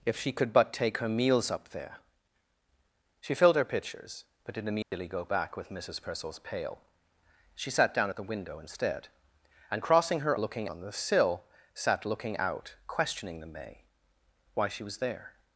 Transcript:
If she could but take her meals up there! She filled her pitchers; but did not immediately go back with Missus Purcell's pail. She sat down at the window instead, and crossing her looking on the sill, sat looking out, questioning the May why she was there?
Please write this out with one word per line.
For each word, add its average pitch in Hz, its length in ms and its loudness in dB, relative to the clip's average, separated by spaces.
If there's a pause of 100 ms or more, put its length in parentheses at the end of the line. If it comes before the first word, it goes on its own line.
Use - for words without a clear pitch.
If 113 140 2
she 139 120 -2
could 123 200 0
but 113 220 8
take 113 240 0
her 117 120 -2
meals 120 420 4
up - 180 -6
there! - 300 -10 (1200)
She - 160 -4
filled 175 200 8
her 143 100 4
pitchers; - 600 -8 (180)
but - 120 -12
did 107 80 -4
not 110 60 -2
immediately 104 360 -4
go 87 180 -6
back 90 320 -2
with - 140 -10
Missus - 300 -10
Purcell's 80 400 -8
pail. - 400 -8 (760)
She - 160 -8
sat 120 240 4
down 104 160 0
at 98 80 -4
the 98 120 -8
window 87 340 -6
instead, 78 480 -4 (600)
and 107 140 -4
crossing 165 380 6
her 147 160 2
looking 107 320 -4
on 85 140 -10
the 101 100 -10
sill, 101 520 2 (280)
sat - 320 0
looking 107 320 -2
out, - 380 -4 (120)
questioning 92 540 -2
the 80 60 -10
May 76 380 -14 (680)
why 101 160 2
she - 140 -8
was 101 160 -10
there? 113 340 -4 (240)